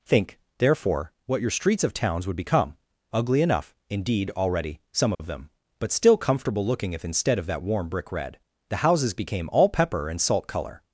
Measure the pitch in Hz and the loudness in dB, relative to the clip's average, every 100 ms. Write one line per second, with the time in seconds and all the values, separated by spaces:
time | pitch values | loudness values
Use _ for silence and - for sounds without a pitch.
0 | - 123 95 - _ _ 127 151 98 76 | 4 2 2 -10 _ _ 2 2 2 0
1 | 76 _ - 127 117 - 185 214 139 - | -2 _ -4 -2 -2 0 0 0 -2 0
2 | 107 85 90 87 90 156 73 - _ _ | 0 0 -2 -6 2 2 2 -6 _ _
3 | _ 113 120 135 170 87 - _ _ 101 | _ -4 0 2 2 0 -2 _ _ -4
4 | 98 110 95 - 95 87 78 76 _ - | 0 0 0 -2 0 0 -4 -10 _ -2
5 | 120 95 80 69 71 _ _ _ - - | 0 -2 -6 -10 -12 _ _ _ -6 4
6 | 226 220 - 135 - 104 101 123 95 82 | 6 6 2 0 0 -2 0 -2 -4 -6
7 | 85 82 - 110 82 80 87 107 85 90 | -4 -2 0 0 -2 -4 -2 -2 -2 -6
8 | - 87 67 - _ _ _ 98 156 175 | -6 -8 -8 -12 _ _ _ -2 2 2
9 | 127 92 98 98 82 127 196 - 170 82 | 0 -4 -4 -4 0 2 4 2 0 -2
10 | 76 82 - 104 - 90 - - _ | -4 -4 0 0 -2 -6 -6 -12 _